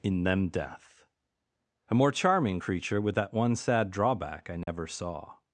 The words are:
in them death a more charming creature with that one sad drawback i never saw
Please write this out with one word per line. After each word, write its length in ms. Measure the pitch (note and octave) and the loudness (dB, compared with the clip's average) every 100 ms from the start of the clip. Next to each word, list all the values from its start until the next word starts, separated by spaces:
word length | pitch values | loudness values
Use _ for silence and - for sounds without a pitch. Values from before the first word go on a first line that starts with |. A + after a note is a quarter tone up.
in 200 | G#2 F#2 | 0 0
them 260 | F#2 F#2+ F#2+ | 2 2 0
death 560 | F2 C#2+ - - - _ _ _ _ _ _ _ _ _ | -2 -6 -12 -20 -20 _ _ _ _ _ _ _ _ _
a 60 | |
more 180 | A#2 C#3 | 4 4
charming 480 | C3+ F#3 F#3+ A#2+ F2+ | 4 4 4 2 0
creature 420 | - F2+ - G#2 | -2 -4 0 0
with 140 | G#2 | 2
that 180 | G2+ G2+ | 0 0
one 240 | A2 A#2+ A2+ | 0 2 2
sad 340 | - A#2 G#2 | 2 0 0
drawback 600 | F#2+ G#2+ E2+ D2+ D2+ - | 0 0 0 -6 -8 -8
i 60 | |
never 320 | E2+ E2+ E2 D#2+ | -6 -6 -6 -8
saw 480 | - F2 D#2 - - _ | -8 -8 -8 -14 -20 _